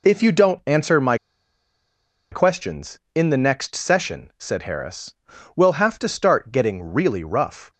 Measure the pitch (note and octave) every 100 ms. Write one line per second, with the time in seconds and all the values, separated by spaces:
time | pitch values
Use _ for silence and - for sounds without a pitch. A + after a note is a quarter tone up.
0 | G3+ G3+ A3+ F3+ G3 F#3 - D3+ - D#3+
1 | C3 A#2+ _ _ _ _ _ _ _ _
2 | _ _ _ - F#3 F3 F#2+ D2+ C#2+ -
3 | _ D#3 E3 C#3 C3+ C3+ - - - F3+
4 | - C#2+ C2+ _ - F#2+ - D2+ C2+ -
5 | - _ _ - - - F#3 D3+ G#3+ -
6 | A3 - G3 C#3 - B2+ A2+ F#2+ E2 G2
7 | F3+ F#2+ D#2+ A2+ D3 - -